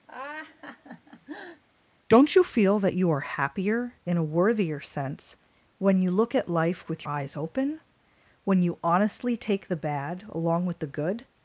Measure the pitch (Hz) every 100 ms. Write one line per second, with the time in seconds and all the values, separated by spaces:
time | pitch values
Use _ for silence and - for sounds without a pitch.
0 | - 240 277 311 311 _ 294 240 277 196
1 | _ - - 381 370 330 _ _ _ _
2 | _ 233 294 370 359 - 190 208 190 180
3 | 180 147 - - 143 - 190 233 247 -
4 | - 175 156 160 196 220 170 147 - -
5 | 135 165 - - _ _ _ _ 196 190
6 | 185 180 226 262 - 170 165 185 - 160
7 | - 147 143 147 165 - 269 311 _ _
8 | _ _ _ _ - 190 175 - 165 175
9 | 208 - 247 233 - 196 - 170 151 143
10 | 139 180 208 165 165 170 180 170 147 -
11 | 160 233 - _